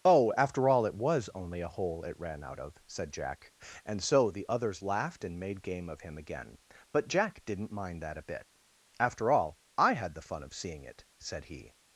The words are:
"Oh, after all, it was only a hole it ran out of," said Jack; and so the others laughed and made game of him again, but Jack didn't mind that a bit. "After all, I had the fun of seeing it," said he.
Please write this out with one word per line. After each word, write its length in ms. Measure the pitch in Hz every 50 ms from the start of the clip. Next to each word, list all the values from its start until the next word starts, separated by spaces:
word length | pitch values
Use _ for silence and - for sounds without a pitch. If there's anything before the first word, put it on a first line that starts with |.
| _
"Oh, 300 | 185 180 147 123 110 -
after 320 | 120 139 139 - 135 127
all, 200 | 135 131 123 110
it 80 | 104 -
was 340 | 101 117 147 170 143 104 - -
only 260 | 95 90 85 87 87
a 60 | 85
hole 360 | 82 - - 95 87 82 85 78
it 140 | 85 - -
ran 240 | 85 82 78 73 71
out 160 | 65 - -
of," 180 | 67 73 - - _
said 260 | - - - 90 76 -
Jack; 400 | - 73 67 69 _ - - _ _ - - - - _
and 160 | - 107 98
so 300 | - - 147 139 123 104
the 160 | 90 101 90 -
others 320 | 117 123 120 110 92 -
laughed 420 | 95 98 98 104 131 170 - - -
and 160 | 90 85 87
made 220 | 92 95 101 95
game 280 | - 98 92 90 87 85
of 120 | 82 78
him 160 | - 85 76
again, 400 | 78 76 - 82 67 60 55 - - _ _ - - - _
but 160 | - 147 -
Jack 380 | - - 180 214 202 - - _
didn't 260 | - 104 92 107 -
mind 300 | 104 101 98 90 85 82
that 160 | 80 78 76
a 60 | 78 -
bit. 240 | - 80 - - _ _ _ _ _ _ _ _ _ _ -
"After 300 | 117 123 - - 113 117
all, 300 | 147 - 82 78 - _ _ _ _
I 160 | - 165 240 247
had 220 | - 101 87 71
the 80 | 78 -
fun 180 | - 90 78
of 140 | 69 69 -
seeing 280 | - - 90 80 73 67
it," 220 | 62 - - - _ _ _
said 260 | - - - 78 -
he. 280 | - 85 - - - _ _ _ _ _